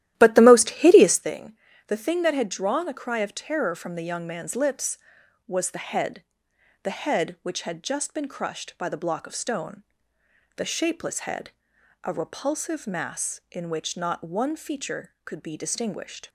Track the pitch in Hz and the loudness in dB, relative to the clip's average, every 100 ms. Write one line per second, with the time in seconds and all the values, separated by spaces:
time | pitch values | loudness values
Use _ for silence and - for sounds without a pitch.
0 | _ _ 226 226 233 240 - - 311 370 | _ _ 8 10 12 10 8 6 10 10
1 | 180 - 156 - - - _ - - 214 | 10 6 -2 -8 -14 -20 _ -20 -6 -4
2 | 320 349 339 277 214 - 190 269 339 262 | -2 0 0 0 -4 -2 -2 -2 -4 -10
3 | - 233 208 - - 311 208 170 185 170 | -6 -4 -4 -8 -6 -2 -2 -4 -8 -8
4 | 170 175 170 170 160 233 285 262 - - | -6 -6 -8 -10 -8 -2 -2 -2 -8 -8
5 | - - _ _ - 180 180 - - 196 | -16 -20 _ _ -6 -4 -4 -8 -6 -4
6 | 151 254 _ _ _ _ _ _ 190 - | -4 -8 _ _ _ _ _ _ -10 -6
7 | 302 214 160 - 175 180 - 165 - 285 | -2 0 -2 -6 -10 -8 -8 -10 -8 -6
8 | - 311 277 - 190 - - - 175 151 | -6 -8 -10 -8 -8 -8 -16 -10 -8 -4
9 | 170 151 - - - 220 156 196 _ _ | -4 -6 -8 -8 -6 -6 -8 -14 _ _
10 | _ _ _ _ _ - 185 - 330 320 | _ _ _ _ _ -8 -6 -2 -2 -2
11 | - - - - - _ _ _ _ _ | -8 -8 -8 -8 -10 _ _ _ _ _
12 | - 165 160 - 277 302 - 311 - 180 | -8 -6 -8 -6 -4 -4 -6 -8 -6 -8
13 | 131 - - - _ 180 170 160 - 185 | -8 -8 -8 -10 _ -10 -6 -6 -6 -6
14 | 175 - 165 185 269 311 - 302 - 151 | -4 -4 -6 -4 -4 -6 -8 -8 -8 -10
15 | - _ - 156 165 156 160 - 233 156 | -10 _ -14 -12 -12 -8 -6 -4 -4 -6
16 | - - - | -12 -16 -18